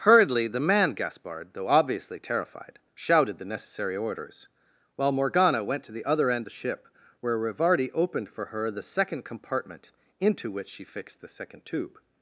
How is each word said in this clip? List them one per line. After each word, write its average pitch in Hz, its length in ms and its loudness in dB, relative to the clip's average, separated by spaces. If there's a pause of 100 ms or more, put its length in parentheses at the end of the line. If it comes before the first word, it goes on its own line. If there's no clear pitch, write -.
Hurriedly 156 460 6
the 117 120 -4
man 175 340 2
Gaspard, 85 600 -8
though 98 140 -6
obviously 123 520 2
terrified, - 600 -8 (160)
shouted 139 420 2
the 95 80 -10
necessary 101 500 -6
orders, 98 520 -6 (480)
while 139 160 0
Morgana 135 520 2
went 135 200 -2
to - 80 -18
the 110 140 -8
other 143 260 2
end 120 160 -2
the - 60 -12
ship - 380 -6 (340)
where 117 160 0
Rivardi 131 540 0
opened 151 360 -2
for 104 180 -8
her 110 240 -4
the 101 120 -8
second 180 420 -4
compartment - 680 -8 (300)
into 185 320 0
which 98 160 -8
she - 160 -16
fixed - 380 -14
the - 40 -16
second - 380 -16
tube. 127 340 -6 (240)